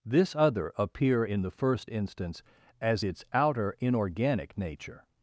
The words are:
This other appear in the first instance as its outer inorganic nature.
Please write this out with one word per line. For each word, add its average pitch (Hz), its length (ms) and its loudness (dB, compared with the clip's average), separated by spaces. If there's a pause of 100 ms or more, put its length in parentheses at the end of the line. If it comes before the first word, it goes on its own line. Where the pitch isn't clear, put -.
This 147 300 2
other 131 420 2
appear 120 460 2
in 104 180 0
the 92 100 -2
first 131 400 -2
instance 98 540 -6 (380)
as 113 240 0
its 95 300 -4
outer 123 460 0
inorganic 113 800 0
nature. - 460 -8 (180)